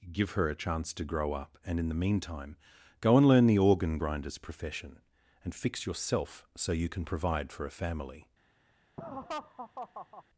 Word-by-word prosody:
Give 100 +3 -1
her 80 - +1
a 75 - -4
chance 80 +1 -3
to 85 - -7
grow 75 -1 -2
up, 70 +2 -10
and 85 -2 -3
in 85 - -1
the 80 - -4
meantime, 85 -5 -3 0.4
go 115 +3 +8
and 140 +1 +9
learn 130 -3 +9
the 110 -3 +6
organ 90 -5 +4
grinder's 75 -3 -5
profession - - -10 0.4
and - - -7
fix - - -4
yourself - - -3
so - - -1
you 85 0 -1
can 90 0 -7
provide 80 -5 -3
for - - -8
a - - -10
family. 80 -6 -8
85 Hz, 160 wpm, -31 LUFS, 75-95 Hz, 0.4 s, and